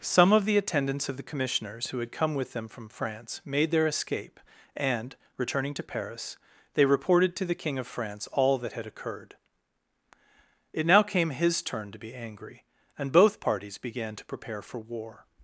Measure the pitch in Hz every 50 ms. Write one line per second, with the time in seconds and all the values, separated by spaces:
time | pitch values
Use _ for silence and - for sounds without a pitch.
0 | - - - 185 175 190 208 214 190 214 208 208 196 - - 147 139 139 139 143
1 | - - 135 127 131 - - 139 131 123 - - 117 101 107 117 - - - 123
2 | 117 117 - - 160 156 151 139 131 - - 117 110 110 - - 113 107 - -
3 | 135 113 107 110 120 - - - _ 151 135 143 156 156 160 160 160 156 147 -
4 | - - 139 107 101 - _ - _ _ - - - _ _ - 143 135 123 113
5 | 113 127 - _ _ _ _ - 127 - - 139 135 143 143 - - - - 117
6 | 101 104 117 113 - - - _ _ _ _ _ _ _ _ 156 143 135 139 135
7 | - - 180 175 185 180 175 - 190 170 175 - - 156 139 131 123 - - -
8 | 113 104 104 101 - - - 143 131 135 139 123 120 110 - 120 110 107 _ -
9 | - 120 104 98 104 101 - _ _ _ _ _ _ _ _ _ _ _ _ _
10 | _ _ - _ _ _ _ _ _ _ _ _ _ _ - 160 156 165 175 208
11 | 208 208 - 185 170 160 139 127 170 170 170 - - - - 113 104 104 98 101
12 | 110 110 131 127 117 113 107 107 110 - 120 - _ _ _ _ _ _ _ -
13 | 139 139 131 170 202 208 208 - - 127 107 98 98 101 - - - 117 110 120
14 | 113 110 107 - - - 139 117 - 120 110 104 104 - - 120 110 113 120 113
15 | 110 113 104 - - _ _ _